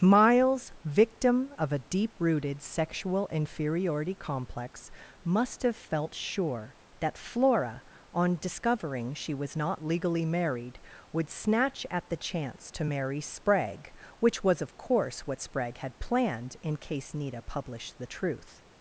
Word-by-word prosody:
"Miles, 240 +7 +8
victim 245 - +4
of 155 -2 0
a 145 - +2
deep 195 - -1
rooted 150 -4 +1
sexual 185 +6 -1
inferiority 155 +2 -1
complex, 125 -6 -7 0.3
must 210 +8 +1
have 245 -3 +3
felt 155 -7 -3
sure 130 - -3 0.3
that 155 -2 -1
Flora, 230 - +2 0.3
on 175 +1 +3
discovering 155 - -1
she 150 0 -4
was 140 +2 -5
not 160 +2 -1
legally 165 +1 +1
married, 145 -8 -1 0.3
would 165 -1 -1
snatch 245 +6 +2
at 175 -1 -3
the 170 - -2
chance 155 - -5
to 155 - -3
marry 140 -1 -1
Sprague 205 +6 +1 0.3
which 235 -1 +4
was 185 -2 +4
of - - -6
course 240 -5 +1
what 135 -2 -6
Sprague 125 -2 -4
had 130 -3 -8
planned 200 - 0
in 155 -2 -2
case 145 -1 -7
Nita 135 -5 -5
published 125 -3 -8
the - - -9
truth." - - -5
160 Hz, 140 wpm, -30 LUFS, 140-200 Hz, 0.3 s, Miles